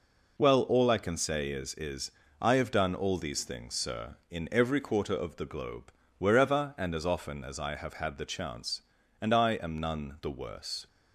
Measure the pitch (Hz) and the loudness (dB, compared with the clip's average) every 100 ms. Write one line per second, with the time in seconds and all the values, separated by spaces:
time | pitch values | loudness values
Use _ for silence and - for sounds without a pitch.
0 | _ _ _ - 147 131 - 123 123 110 | _ _ _ 4 6 6 6 4 6 4
1 | - 82 - 78 71 69 67 - 78 67 | 0 -4 -2 -2 -2 -4 -6 -8 -6 -6
2 | - _ _ _ 113 131 113 107 95 92 | -10 _ _ _ 2 2 2 2 2 0
3 | 98 92 76 69 - 62 58 - 73 58 | 0 0 -2 -6 -6 -10 -8 -6 -4 -6
4 | 57 - _ 85 82 120 123 143 - 107 | -8 -14 _ -8 0 4 4 2 2 0
5 | 95 92 85 - 76 76 62 60 - _ | 2 -2 -2 -6 -8 -6 -8 -10 -14 _
6 | _ _ 95 117 135 143 143 139 90 82 | _ _ 4 6 6 2 0 -4 -4 0
7 | 85 87 - 73 64 76 73 73 78 - | 0 -2 -4 -10 -8 -6 -6 -6 -8 -6
8 | 80 71 76 - 85 58 - - _ _ | -6 -6 -8 -6 -6 -8 -8 -10 _ _
9 | _ _ 107 117 113 110 85 78 80 78 | _ _ 2 4 4 0 -4 -4 -4 -4
10 | 71 73 80 65 60 50 - - - _ | -6 -6 -8 -6 -8 -10 -10 -10 -12 _
11 | _ | _